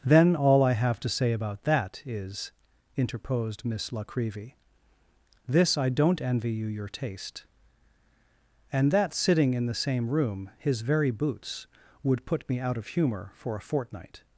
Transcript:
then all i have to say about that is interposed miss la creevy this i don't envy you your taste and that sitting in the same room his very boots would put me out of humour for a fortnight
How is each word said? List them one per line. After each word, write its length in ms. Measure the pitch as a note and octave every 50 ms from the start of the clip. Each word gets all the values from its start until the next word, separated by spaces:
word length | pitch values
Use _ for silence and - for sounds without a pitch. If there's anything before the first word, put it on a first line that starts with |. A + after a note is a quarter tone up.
| -
then 320 | B2+ D3+ D#3+ E3+ F3
all 300 | F3 C#3+ C#3 C#3 C3+ C3+ C3+
i 100 | B2+ B2
have 260 | G#2+ B2 B2 A#2 -
to 80 | - A#2
say 240 | - - C3 A#2+ A#2
about 300 | G#2+ G#2+ G#2 G2+ -
that 380 | _ D3+ D#3 C3+ G2 F#2+ - - -
is 480 | C3+ A#2 G#2 F#2+ F#2+ G2 - - - _ _ _ _ _ _ _ _ _
interposed 680 | - B2+ A2+ - A2+ - - C3 A#2+ A2+ A2+ G#2+ - -
miss 260 | A#2 A2+ G#2+ - -
la 120 | B2 A2 G#2
creevy 540 | - - B2+ A#2 A2 G2+ G#2 G#2 B2 _ _ _ _ _ _ _ _ _ _ _ _ _ _ _ _ _ _ _
this 300 | - B2+ E3 F3+ - -
i 120 | D3+ C3 C3
don't 320 | B2+ C#3 D3 E3+ F#3 -
envy 300 | C3 B2+ B2 A#2+ G#2+ A#2+ A2+
you 140 | A2 A2
your 220 | G#2+ G#2+ G#2 G2+ G#2
taste 560 | - - C#3 A2 F#2+ G2 - - _ - - _ _ _ _ _ _ _ _ _ _ _ _ _ _ _ _ _ _ _ _ _ _ _ _ _
and 200 | - C3+ C3+ C#3+
that 220 | E3 G3+ G3+ - -
sitting 400 | - - - F3 D#3 D3 B2+ B2
in 120 | B2 A#2+
the 100 | A#2+ A2
same 340 | - - C#3+ C3 B2 A#2 A#2
room 420 | C#3 D#3+ C#3+ A2+ G2+ F#2+ G2 F#2+ _
his 260 | _ - D3 C3 A2
very 280 | A2+ A#2+ D3+ D#3 D3+ C3+
boots 560 | A#2 G#2 D3 D3+ A2+ - - - - - - _ _ - _ - _ _ -
would 220 | C3+ C3 B2 _
put 240 | - E3+ D3 - -
me 100 | B2+ B2
out 180 | C3 B2+ B2
of 120 | A#2 G#2+ -
humour 440 | - F3 E3 B2+ A2 F#2 F#2+ G2 -
for 200 | _ - B2+ A2
a 40 | G2+
fortnight 640 | - - D#3 C#3+ A#2+ _ - F2+ - - - - _ _ _